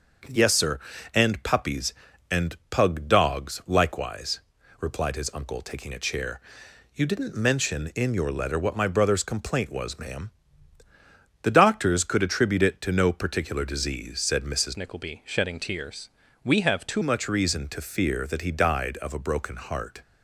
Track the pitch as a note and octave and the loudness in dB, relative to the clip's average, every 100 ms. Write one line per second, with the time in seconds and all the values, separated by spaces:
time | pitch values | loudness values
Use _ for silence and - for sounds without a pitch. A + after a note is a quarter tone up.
0 | _ _ - A#2+ A2+ - D#2+ C#2 - - | _ _ -2 4 6 6 0 -2 -10 -16
1 | - A2 A2+ G#2 - B2 - C#2 - - | -2 2 4 2 0 0 0 -4 -6 -10
2 | - _ _ F2 E2+ - _ - G2 D#2 | -20 _ _ 0 0 -6 _ 2 4 2
3 | D2 G#2 D2+ C2+ C2+ - - F#2 E2+ - | 4 6 6 0 -8 -12 2 2 4 0
4 | B1 G#1 G1+ - _ _ _ - D#2+ - | -8 -8 -8 -8 _ _ _ -8 -8 -2
5 | D#2 C#2+ D2 D2+ C#2 B1 - C#2+ - B1 | -4 -4 -6 -8 -8 -10 -8 -12 -10 -8
6 | - C#2+ B1+ B1 - - - - _ - | -6 -4 -6 -10 -16 -20 -20 -20 _ -4
7 | D3 G3+ C4 - A#2+ C3 - D2+ D#2 A#2 | 0 0 -2 0 2 2 0 -4 -4 -2
8 | B2+ G#2+ D2 C2+ C2+ D#2 F#2+ A2 G#2 F#2 | 0 0 0 -2 -2 0 0 0 0 4
9 | G2+ G2+ - A2 - C#3+ G2+ C2+ B1 - | 4 4 0 -4 -2 -2 -2 -4 -6 -8
10 | B1+ C2+ G2 _ _ _ - - _ _ | -10 -10 -12 _ _ _ -20 -20 _ _
11 | - - _ _ - A2+ G#3 G#3+ B2 F2 | -20 -20 _ _ 4 8 6 6 2 2
12 | - A2 F#2+ - A#2 G2 F#2+ - - F#2 | 2 0 0 2 2 4 2 2 -2 4
13 | F#2 E2 E2 - D#2+ C#2+ C#2+ C#2 C#2+ B1+ | 4 2 -4 -4 -4 -4 -4 -4 -4 -6
14 | A#1 A#1+ - D2+ C#2 C2+ - - - F2 | -8 -6 -2 -2 -2 -4 -4 -6 -10 -10
15 | D#2+ C#2+ - - F2+ E2+ - F2 C#2+ - | -10 -12 -4 0 0 -2 -8 -8 -8 -12
16 | - _ _ _ A#2 F#3+ E3+ G2 - G#3+ | -18 _ _ _ 2 4 4 0 -2 -2
17 | D#3 A#2 - G#2 F#2 E2 C#2 - - - | 0 0 0 0 2 0 -4 -8 -6 -2
18 | E2 B1+ C2+ D#2 F2+ D#2 E2+ C#2 B1+ - | 0 0 -4 -4 -4 2 2 2 -4 -6
19 | D2 D2 C#2+ D2 - B1+ - C2+ A#1 - | -8 -6 -2 -4 -4 -12 -8 -8 -8 -14
20 | _ _ | _ _